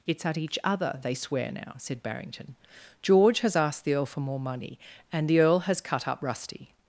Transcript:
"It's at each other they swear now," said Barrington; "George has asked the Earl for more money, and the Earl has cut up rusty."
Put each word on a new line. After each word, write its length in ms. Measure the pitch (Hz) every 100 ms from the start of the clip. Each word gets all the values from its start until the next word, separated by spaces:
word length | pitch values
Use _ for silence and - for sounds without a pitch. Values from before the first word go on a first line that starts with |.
| -
"It's 180 | 160
at 120 | 170 160
each 200 | 156 -
other 360 | - 196 175 131
they 100 | 123
swear 380 | 131 - 135 117
now," 240 | - - 131
said 240 | - 120
Barrington; 540 | 110 120 - - 143 131 _ - - _
"George 380 | - 190 208 233
has 140 | 226
asked 300 | 175 151 -
the 80 | -
Earl 140 | 143 135
for 140 | -
more 180 | 139 135
money, 400 | 131 127 131 131 - - _
and 180 | 165 151
the 100 | 165
Earl 200 | 160 180 175
has 100 | 185
cut 280 | - 139 -
up 180 | 131
rusty." 500 | 135 117 - - - _